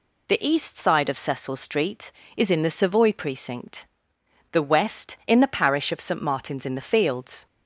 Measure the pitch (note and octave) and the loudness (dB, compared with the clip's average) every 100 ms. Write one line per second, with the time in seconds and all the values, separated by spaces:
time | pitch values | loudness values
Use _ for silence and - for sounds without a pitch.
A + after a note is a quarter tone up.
0 | _ _ - G3+ C#4 D#4+ - - F#3+ D#3 | _ _ -2 -2 2 0 0 -2 2 2
1 | C#3+ C3+ - C3+ - C3+ - D3 E3+ G#3+ | 0 -2 -2 -2 -4 -8 -4 -2 -2 -4
2 | - _ - - G#3 D#3+ D#3+ - F#3+ G#3 | -14 _ -16 -2 0 2 0 2 2 4
3 | A3+ - D3+ C3 - B2 - - - _ | 2 2 -8 -8 -8 -10 -12 -14 -16 _
4 | _ _ _ _ _ E3+ C#3 D#3 G#3+ - | _ _ _ _ _ -2 4 2 4 -4
5 | - - - A#3 C4+ - D3 C#3+ - E3+ | -8 -12 2 4 4 4 2 2 -2 -4
6 | - E3+ C3+ C3 - C#3 C3+ C3 - A3+ | -4 -2 -2 -4 -4 -8 -6 -8 0 2
7 | E3+ B2+ B2+ - - _ | 2 -2 -8 -14 -14 _